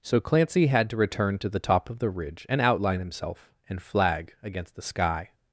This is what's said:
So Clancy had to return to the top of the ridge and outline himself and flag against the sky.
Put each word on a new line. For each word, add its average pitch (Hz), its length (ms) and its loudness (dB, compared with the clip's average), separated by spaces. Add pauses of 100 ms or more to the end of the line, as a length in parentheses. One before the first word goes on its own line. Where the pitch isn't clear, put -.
So - 180 2
Clancy 160 480 2
had 117 220 2
to 113 80 -6
return 101 420 0
to 101 100 -4
the 98 100 -4
top 92 300 0
of 117 100 -10
the 117 120 -2
ridge 85 400 -8
and 135 120 0
outline 98 380 2
himself - 520 -10 (160)
and 92 140 -6
flag 85 600 0
against 92 340 -10
the 87 60 -14
sky. 85 500 -2 (220)